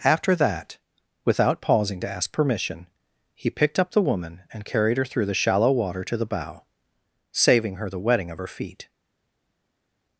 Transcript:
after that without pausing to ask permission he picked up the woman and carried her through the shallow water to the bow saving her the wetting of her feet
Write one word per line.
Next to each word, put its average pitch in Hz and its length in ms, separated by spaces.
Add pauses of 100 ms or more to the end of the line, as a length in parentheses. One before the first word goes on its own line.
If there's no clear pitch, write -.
after 160 320
that 107 440 (460)
without 117 360
pausing 104 380
to 95 100
ask 98 220
permission 98 560 (480)
he - 160
picked - 260
up 185 140
the 214 100
woman 90 400 (100)
and 104 140
carried 113 320
her 135 80
through 110 220
the 98 80
shallow 110 360
water 95 340
to 120 120
the 113 80
bow 80 380 (680)
saving 110 440
her 101 120
the 92 120
wetting 98 320
of 82 80
her 92 100
feet - 400 (1300)